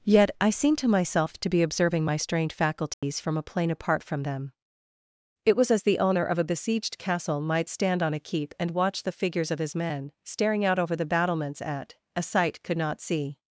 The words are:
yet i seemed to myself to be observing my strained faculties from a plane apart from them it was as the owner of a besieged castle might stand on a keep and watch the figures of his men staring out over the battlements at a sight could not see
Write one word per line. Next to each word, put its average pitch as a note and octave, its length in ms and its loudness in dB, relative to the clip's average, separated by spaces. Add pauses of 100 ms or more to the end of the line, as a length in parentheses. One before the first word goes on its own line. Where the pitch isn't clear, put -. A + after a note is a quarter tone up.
yet G3+ 280 6 (100)
i G#3 80 4
seemed D4 300 2
to C4 80 0
myself F3+ 520 2
to - 100 -2
be F3 120 4
observing E3 420 2
my D#3 140 0
strained D#3+ 360 -2
faculties D#3 680 -2
from D#3 180 -2
a D#3 60 -4
plane E3+ 260 -2
apart D#3+ 320 -2
from C#3+ 220 -6
them C#3 280 -6 (960)
it G#3+ 100 6
was A#3+ 160 4
as G#3+ 120 4
the G3+ 160 4
owner F#3 260 2
of E3+ 140 0
a E3+ 40 2
besieged F3 540 -2
castle E3+ 440 -2
might D#3+ 280 -2
stand F3+ 340 0
on D#3 120 0
a D3+ 60 -4
keep D3 400 -4
and F3 100 -2
watch F3+ 340 -2
the F3 80 -2
figures E3+ 380 -2
of D#3 80 -2
his D#3 180 -4
men D3+ 360 -4 (120)
staring G#3 400 -2
out F#3 140 2
over E3+ 180 0
the D#3+ 100 -2
battlements E3 560 0
at C#3+ 340 -8 (200)
a F3+ 60 -2
sight F3 400 -2
could E3 160 -4
not D#3 240 -4
see D3 380 -4 (180)